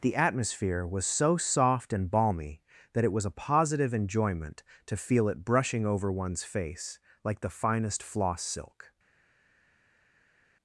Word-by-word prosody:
The 125 - +1
atmosphere 105 - +1
was 95 +2 -2
so 155 - +4
soft 130 -7 +3
and 95 -4 -1
balmy 85 -8 0 0.3
that 115 0 +2
it 115 - +3
was 110 -1 -1
a 100 - -3
positive 150 -3 +2
enjoyment 100 -7 -2 0.2
to - - -4
feel 115 -4 +2
it 90 -3 -6
brushing 120 -2 +2
over 100 -1 0
one's 95 -2 -3
face - - -6 0.2
like 105 0 -3
the 105 - -4
finest 110 +3 -1
floss 90 -4 -2
silk. - - -7
110 Hz, 140 wpm, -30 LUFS, 95-125 Hz, 0.3 s, so